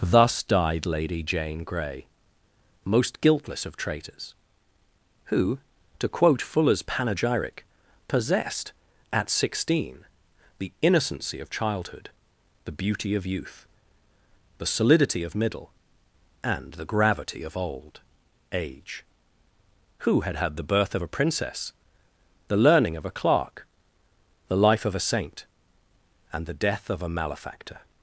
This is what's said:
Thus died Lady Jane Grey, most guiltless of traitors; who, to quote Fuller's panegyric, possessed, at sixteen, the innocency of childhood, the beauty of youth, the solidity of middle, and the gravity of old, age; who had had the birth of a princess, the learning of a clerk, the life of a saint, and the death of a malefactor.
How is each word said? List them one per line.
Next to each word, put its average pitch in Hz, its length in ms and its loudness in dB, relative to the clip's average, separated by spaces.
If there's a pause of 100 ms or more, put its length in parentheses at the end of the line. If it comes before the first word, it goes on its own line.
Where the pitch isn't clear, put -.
Thus 117 400 6
died 82 460 2
Lady 80 340 -2
Jane 80 420 -4
Grey, 73 440 -6 (760)
most 120 380 2
guiltless - 460 2
of - 100 -12
traitors; - 560 -8 (920)
who, 120 340 0 (400)
to 127 80 -2
quote 156 340 4
Fuller's 143 400 2
panegyric, 117 880 -2 (400)
possessed, - 680 -2 (400)
at 107 160 -2
sixteen, 113 720 -2 (580)
the 95 240 -8
innocency 151 580 2
of - 120 -12
childhood, - 580 -4 (560)
the 85 60 -8
beauty 98 420 -2
of 95 140 -2
youth, - 400 -8 (920)
the - 80 -8
solidity 131 560 4
of 85 140 -6
middle, - 340 -2 (760)
and 69 300 -4
the 80 120 -8
gravity 107 580 0
of 78 120 -10
old, 76 460 -6 (500)
age; 73 540 -6 (920)
who 185 220 2
had 82 160 -4
had 78 180 -2
the 76 140 -8
birth 101 260 2
of 87 80 -2
a 85 80 -6
princess, - 640 -4 (760)
the 104 100 2
learning 120 380 6
of 78 100 -10
a 92 60 -6
clerk, - 560 -2 (800)
the 95 100 0
life 107 280 4
of 98 100 -2
a 92 100 -4
saint, - 400 -4 (840)
and 80 160 -4
the 82 140 -8
death 104 280 0
of 90 140 -4
a 85 60 -4
malefactor. - 720 -8 (220)